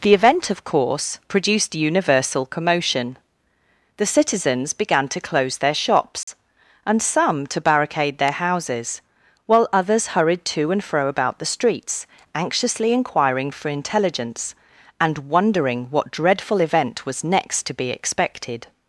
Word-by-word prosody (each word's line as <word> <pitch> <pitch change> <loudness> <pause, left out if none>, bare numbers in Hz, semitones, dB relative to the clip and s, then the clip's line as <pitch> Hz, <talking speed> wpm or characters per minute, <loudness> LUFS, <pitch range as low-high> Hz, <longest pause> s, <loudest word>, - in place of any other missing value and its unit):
The 205 0 +7
event, 245 - +5
of - - -4
course, - - -1
produced 200 -1 +1
universal 155 -5 +2
commotion. 160 -6 0 0.8
The 210 - 0
citizens 185 - +1
began 140 -10 0
to 180 - -4
close 130 -6 -1
their 140 +2 +1
shops, 145 - 0 0.5
and 215 +2 +2
some 195 - +2
to 170 - -4
barricade 150 -2 +1
their 140 0 +2
houses, 160 -8 -3 0.4
while 225 +1 +5
others 210 +3 +1
hurried 170 +1 +2
to 155 +2 0
and 200 +2 0
fro 145 -7 -1
about 135 -2 -1
the 160 - -2
streets, 240 - -1 0.3
anxiously 235 -1 0
inquiring 140 - +1
for 155 - -8
intelligence, 145 - -3 0.5
and 150 -3 -1
wondering 160 - +1
what 145 -1 -2
dreadful 190 +4 +1
event 165 0 0
was 135 -2 -5
next 185 +4 0
to 150 - -5
be 125 -1 -4
expected. - - -4
160 Hz, 135 wpm, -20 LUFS, 140-200 Hz, 0.8 s, The